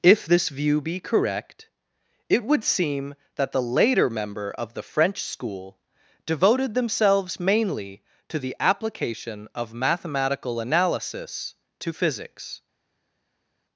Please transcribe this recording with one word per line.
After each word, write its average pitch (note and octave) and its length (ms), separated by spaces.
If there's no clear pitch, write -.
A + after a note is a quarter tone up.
If G#3 240
this E3+ 220
view D3 340
be E3+ 200
correct, A2 680
it G#3+ 160
would C4 180
seem C#3+ 520
that C#3 160
the C3+ 100
later D#3 480
member G#2 420
of A2+ 220
the A2 100
French F#3 380
school G2 580
devoted G#3 480
themselves G3+ 680
mainly F3 640
to D#3 100
the C3 220
application B2 920
of A2+ 200
mathematical C3+ 880
analysis B2 920
to - 120
physics. - 720